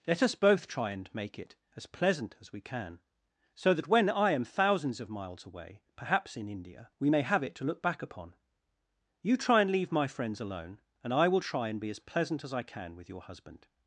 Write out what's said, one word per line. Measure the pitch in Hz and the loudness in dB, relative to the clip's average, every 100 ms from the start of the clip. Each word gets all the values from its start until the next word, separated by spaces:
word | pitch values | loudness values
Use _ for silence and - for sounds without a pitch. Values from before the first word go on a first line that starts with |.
| - | 0
Let | 170 | 2
us | 247 | 2
both | - 196 196 - | 6 6 6 2
try | - 110 | -4 -4
and | 98 95 | -4 -8
make | 117 104 - | -6 -6 -8
it | - - _ | -14 -16 _
as | - | -16
pleasant | - - 180 160 107 - | -16 0 0 0 -4 -10
as | - | -14
we | 104 | -14
can, | - 127 92 85 _ _ _ _ _ | -8 -8 -8 -12 _ _ _ _ _
so | - 185 | 0 2
that | 160 147 | 2 4
when | 226 196 | 4 4
I | 208 202 | 4 2
am | 143 | 2
thousands | 117 - 196 196 143 113 | 0 2 2 2 0 -4
of | 104 | -8
miles | 107 95 90 | -8 -8 -12
away, | - 85 82 101 _ | -14 -14 -14 -16 _
perhaps | - 120 190 - | -14 -2 -2 -2
in | - 104 | -10 -8
India, | 101 90 73 120 _ | -8 -12 -16 -20 _
we | 143 | 2
may | 151 | 4
have | 127 190 | 4 0
it | 131 | 0
to | - | -4
look | 135 165 | -6 -2
back | 180 - | -4 -4
upon. | - - 87 - _ _ _ _ _ _ _ _ | -10 -12 -16 -18 _ _ _ _ _ _ _ _
You | 185 247 | 0 0
try | - 226 | 6 6
and | 196 | 6
leave | 190 175 | 2 2
my | 160 139 | 0 0
friends | - 117 107 | -2 -4 -4
alone | 104 92 82 101 _ _ | -6 -6 -8 -14 _ _
and | 123 | -2
I | 131 175 | 4 4
will | 185 | 4
try | - 139 113 | 0 -2 -2
and | 110 | -2
be | 107 | -4
as | 104 | -8
pleasant | - 170 160 156 | -4 -2 -2 -4
as | 139 | -4
I | 127 | -6
can | 117 113 87 87 | -6 -10 -10 -12
with | 87 | -12
your | 90 | -14
husband." | - 87 78 78 _ _ | -14 -16 -16 -20 _ _